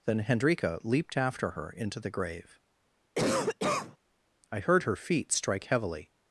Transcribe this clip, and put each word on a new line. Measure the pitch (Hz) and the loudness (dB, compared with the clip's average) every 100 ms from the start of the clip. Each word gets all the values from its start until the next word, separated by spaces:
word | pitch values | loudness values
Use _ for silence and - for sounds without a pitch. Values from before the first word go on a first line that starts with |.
Then | - 110 | 2 0
Hendrika | 104 120 139 170 87 85 | 2 4 4 2 0 -2
leaped | 110 131 - | 0 0 2
after | - 131 - 90 | 0 0 0 -4
her | 80 80 | -4 -10
into | - 110 110 | -6 -6 -4
the | 101 | -6
grave. | 98 87 85 - - _ _ _ _ _ - - 539 - - 605 587 - - _ _ _ _ _ | -4 -4 -6 -14 -20 _ _ _ _ _ -2 0 2 0 0 0 0 -4 -16 _ _ _ _ _
I | 107 | -4
heard | 127 180 | 2 4
her | - 98 | 2 -4
feet | - 160 - | 0 0 0
strike | - - 98 - | -2 0 -2 0
heavily. | 127 101 78 - _ _ | 0 0 -6 -10 _ _